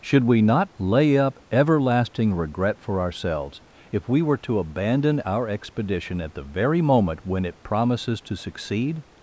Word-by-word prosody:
Should 140 -3 +4
we 120 -2 +5
not 120 - +4
lay 135 +10 +4
up 135 -1 +2
everlasting 120 -6 +3
regret 85 +4 -2
for 95 -2 -3
ourselves 85 -5 -4 0.3
if - - -4
we 140 +6 +3
were 145 -3 +2
to 120 -4 -2
abandon 120 - 0
our 115 +5 -2
expedition 100 -3 -5
at 80 -2 -10
the - - -10
very 125 - 0
moment 115 - +2
when 95 0 -2
it 85 - -9
promises 115 +1 -1
to - - -7
succeed? 140 +10 -5
115 Hz, 165 wpm, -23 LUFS, 95-135 Hz, 0.3 s, we